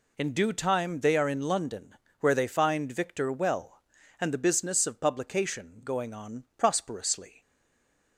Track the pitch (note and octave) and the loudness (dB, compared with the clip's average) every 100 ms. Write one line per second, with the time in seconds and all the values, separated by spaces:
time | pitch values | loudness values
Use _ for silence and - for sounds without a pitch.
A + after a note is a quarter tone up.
0 | _ - D3 C3 G#3+ - F3+ F#3+ F3 D#3+ | _ -6 -2 2 0 0 2 2 0 2
1 | D3 D#3 C#3+ C#3 C#3+ F#3+ D3+ G#2 F2 - | 4 4 2 0 0 0 -2 -6 -12 -20
2 | _ _ D3 C3 B2+ - D#3 D#3 C#3+ B2+ | _ _ 4 4 2 2 2 2 -4 -4
3 | F3 - C3 C3+ F3+ A2 - _ _ _ | -6 -2 -4 0 -2 -2 -6 _ _ _
4 | - _ E3+ C#3+ E3+ E3+ F3 F#3 - A2+ | -20 _ -4 0 2 2 0 -2 -2 0
5 | D3+ C3 B2+ F#3+ G3 - E2+ G#2 B2 B2+ | -2 -2 -4 -2 -2 -6 -12 -14 -6 -4
6 | A#2+ G#2+ G#2+ A#2+ - _ - - - G#2 | -4 -10 -10 -12 -14 _ 2 2 -4 -6
7 | - - F2 - _ _ _ _ _ _ | -4 -4 -6 -20 _ _ _ _ _ _
8 | _ | _